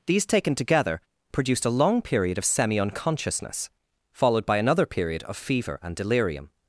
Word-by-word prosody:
These 195 +3 +3
taken 190 -9 +2
together 130 - +1 0.3
produced 130 -3 0
a 120 0 +1
long 200 - +4
period 90 - -1
of - - -3
semi 110 -1 +3
unconsciousness, 135 +10 -3 0.4
followed 115 -5 +2
by 105 -1 +2
another 155 - +3
period 80 -3 -4
of 95 - -10
fever 120 - -3
and 85 -1 -9
delirium. 100 - -1
120 Hz, 160 wpm, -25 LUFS, 95-145 Hz, 0.4 s, long